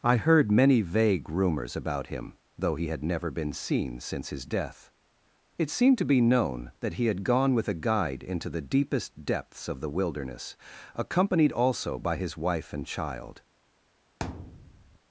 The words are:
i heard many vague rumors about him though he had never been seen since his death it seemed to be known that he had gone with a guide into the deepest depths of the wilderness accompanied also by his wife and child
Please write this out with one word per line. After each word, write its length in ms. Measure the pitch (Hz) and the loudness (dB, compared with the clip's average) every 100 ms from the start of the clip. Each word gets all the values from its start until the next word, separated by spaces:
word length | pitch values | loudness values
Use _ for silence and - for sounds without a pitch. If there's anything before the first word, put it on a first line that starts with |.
i 140 | 123 123 | 2 2
heard 340 | 156 160 110 | 6 4 6
many 300 | 104 139 127 | 6 6 6
vague 480 | 87 101 113 92 65 | 4 2 4 2 0
rumors 460 | 85 92 76 60 | 2 2 2 -2
about 320 | - 78 71 64 | -4 -4 -4 -4
him 260 | 65 58 - _ - | -8 -8 -14 _ -4
though 160 | 87 | -2
he 140 | 76 80 | 0 -2
had 160 | 76 | -2
never 260 | 78 85 82 | -2 -2 -4
been 240 | 71 76 | -4 -4
seen 460 | 69 - 135 69 62 | -6 -4 -2 -2 -6
since 300 | - 73 - | -8 -8 -6
his 160 | 71 | -10
death 440 | 65 104 71 - - _ _ _ _ _ _ - | -4 -4 -4 -10 -20 _ _ _ _ _ _ -6
it 100 | 151 | -4
seemed 300 | - 254 262 | 4 4 4
to 60 | |
be 160 | 139 135 | 4 4
known 500 | 117 127 82 64 60 _ | 6 4 2 -2 -10 _
that 160 | 113 | -6
he 100 | 85 | 0
had 180 | 117 95 | 0 0
gone 300 | 101 123 135 | 0 2 2
with 140 | 123 107 | 2 0
a 80 | |
guide 480 | 87 113 110 80 65 | -2 0 0 0 -4
into 260 | - - 87 | -4 -4 -4
the 120 | 80 | -6
deepest 640 | 67 139 143 131 - - | 0 0 2 -2 -4 -10
depths 420 | 76 92 - - - | -2 -2 -4 -12 -8
of 120 | 69 | -6
the 120 | 76 | -4
wilderness 640 | 80 90 73 65 58 - - - - - | 0 -2 -2 -8 -8 -14 -16 -20 -20 -12
accompanied 560 | - 117 175 196 170 151 | -8 -2 0 2 4 2
also 480 | - 127 120 - 65 | 4 0 0 -4 -4
by 160 | 85 | -2
his 200 | 82 90 | -2 -4
wife 380 | 80 85 85 - | -2 -2 -2 -4
and 100 | 73 | -8
child 600 | 69 - 76 62 58 52 _ _ _ _ _ _ _ _ - - - - - - - _ _ | -6 -6 -6 -6 -10 -16 _ _ _ _ _ _ _ _ -10 -10 -16 -20 -20 -20 -20 _ _